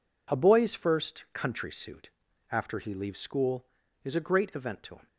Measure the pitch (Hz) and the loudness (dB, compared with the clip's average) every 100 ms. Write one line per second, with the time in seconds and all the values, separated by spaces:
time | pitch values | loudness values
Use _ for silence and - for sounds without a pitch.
0 | _ _ - 135 175 226 233 - 175 160 | _ _ -4 4 8 8 6 0 0 0
1 | - - - - 135 110 90 - - - | -2 -10 -14 -4 -4 -4 -8 -10 -12 -14
2 | - _ _ _ _ 113 - 104 107 95 | -20 _ _ _ _ -4 -2 -6 -6 -4
3 | 101 95 - 139 131 127 _ _ _ _ | -6 -6 -6 0 0 -2 _ _ _ _
4 | 135 156 156 185 202 143 127 101 - 82 | -4 -4 2 2 2 -6 -6 -8 -12 -18
5 | _ | _